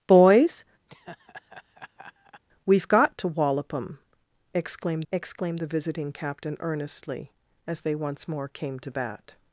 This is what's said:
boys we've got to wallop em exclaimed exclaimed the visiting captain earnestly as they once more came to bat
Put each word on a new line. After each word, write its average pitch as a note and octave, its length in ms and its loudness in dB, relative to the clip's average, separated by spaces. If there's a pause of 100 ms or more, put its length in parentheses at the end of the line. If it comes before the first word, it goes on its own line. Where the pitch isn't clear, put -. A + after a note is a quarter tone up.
boys G3 560 8 (2000)
we've F#3+ 220 4
got A#3 320 2
to - 80 -6
wallop C#3+ 480 -2
em C#3 240 -8 (560)
exclaimed E3 580 -4
exclaimed E3+ 500 -6
the D#3+ 60 -4
visiting D3+ 460 -4
captain D3 480 -8
earnestly D3 720 -8 (340)
as E3 140 -8
they D3+ 140 -2
once D3 340 -6
more C#3+ 200 -6
came C3+ 300 -8
to B2+ 120 -12
bat A#2+ 440 -10 (180)